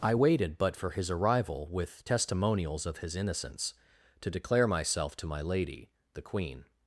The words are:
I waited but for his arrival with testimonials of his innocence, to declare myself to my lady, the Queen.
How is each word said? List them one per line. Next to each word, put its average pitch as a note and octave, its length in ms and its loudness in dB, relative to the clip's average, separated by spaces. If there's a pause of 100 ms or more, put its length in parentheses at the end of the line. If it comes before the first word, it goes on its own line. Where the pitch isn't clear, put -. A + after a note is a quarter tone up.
I A2+ 120 4
waited A#2+ 440 4
but F#2+ 200 2
for F2+ 140 -2
his F2+ 180 -2
arrival F2+ 600 2
with F2 360 -6
testimonials F#2+ 800 0
of E2 120 -4
his E2 180 -6
innocence, - 580 -4 (460)
to - 100 -4
declare A#2+ 380 2
myself D#2+ 480 0
to - 100 -8
my D2+ 160 -2
lady, F2 480 -2 (240)
the - 80 -12
Queen. D2+ 460 -6 (180)